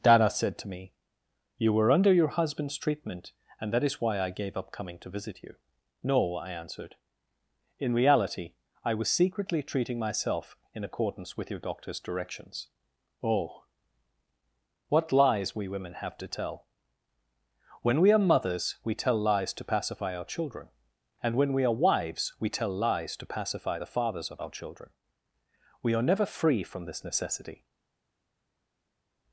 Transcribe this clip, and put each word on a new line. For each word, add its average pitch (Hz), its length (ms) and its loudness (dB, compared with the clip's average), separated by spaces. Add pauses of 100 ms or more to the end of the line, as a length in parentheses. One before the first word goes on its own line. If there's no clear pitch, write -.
Dada 113 260 8
said 98 300 -2
to - 80 -10
me: 95 260 -10 (640)
"You 110 160 4
were 107 180 4
under 190 220 6
your 170 160 4
husband's 151 480 -2
treatment, 110 560 -4 (260)
and 107 120 -2
that 117 120 2
is 143 180 0
why 110 180 2
I 92 120 0
gave 98 260 -4
up 95 140 -6
coming 90 280 -8
to - 100 -12
visit 101 340 -8
you." - 120 -14 (460)
"No," 117 340 2
I 87 160 -8
answered. 85 440 -10 (800)
"In 123 160 -2
reality, 120 600 2 (300)
I 117 120 -2
was 107 140 -2
secretly 185 520 0
treating 123 380 -2
myself 107 580 -4 (160)
in 104 100 -6
accordance 98 540 -4
with 104 140 -6
your 98 80 -4
doctor's 87 400 -6
directions." - 680 -8 (560)
Oh! 107 420 -2 (1200)
what 156 240 2
lies 123 420 4
we 101 140 -4
women 92 240 -6
have - 240 -8
to 92 100 -8
tell! 85 380 -8 (1160)
When 123 180 4
we 202 100 8
are 214 80 6
mothers, 139 640 2
we 110 120 0
tell 120 220 0
lies 104 360 2
to - 100 -10
pacify 101 540 -2
our 87 80 -6
children; 139 440 -6 (520)
and 117 140 0
when 139 180 4
we 135 100 4
are 120 100 4
wives, 113 680 0
we 107 100 0
tell 101 260 -2
lies 95 420 -2
to 98 100 -12
pacify 98 500 -4
the 85 160 -8
fathers 110 400 -2
of 80 100 -12
our 80 120 -8
children. - 400 -12 (880)
We 117 140 2
are 113 80 2
never 190 240 2
free 131 360 2
from 87 220 -10
this 82 180 -10
necessity. - 640 -6 (1700)